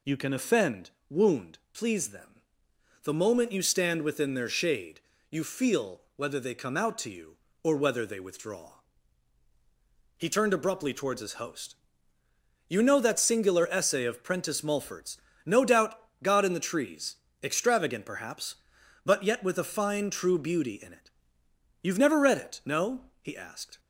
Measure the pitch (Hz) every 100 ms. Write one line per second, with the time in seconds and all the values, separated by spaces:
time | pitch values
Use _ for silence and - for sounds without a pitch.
0 | - 139 139 135 - 233 175 98 90 _
1 | _ 147 214 139 85 - _ - 226 208
2 | 120 98 - _ _ _ _ _ _ _
3 | - 151 196 247 233 196 - - 175 165
4 | 151 143 139 131 117 - 175 123 85 -
5 | _ _ _ 160 156 - 254 175 101 90
6 | _ - 143 139 123 120 135 147 220 -
7 | 113 90 80 - _ _ 160 151 143 120
8 | 107 101 92 - 113 95 80 - _ _
9 | _ _ _ _ _ _ _ _ _ _
10 | _ _ 165 196 214 180 165 185 143 120
11 | 135 117 104 - 117 - - - _ _
12 | _ _ _ _ _ _ _ 180 247 285
13 | 226 208 - 226 202 170 170 180 - 143
14 | 120 113 - 180 165 139 151 143 - 90
15 | - - _ _ 151 226 247 233 220 -
16 | _ _ 185 202 196 175 - 165 107 78
17 | - - _ _ 135 - 240 233 151 113
18 | - 101 113 147 - - _ _ - _
19 | - 202 190 240 185 180 165 - 202 208
20 | 202 - 180 175 143 175 127 101 85 85
21 | _ _ _ _ _ _ _ _ 175 185
22 | 285 311 277 175 - - - 151 196 262
23 | - _ - - 87 - - -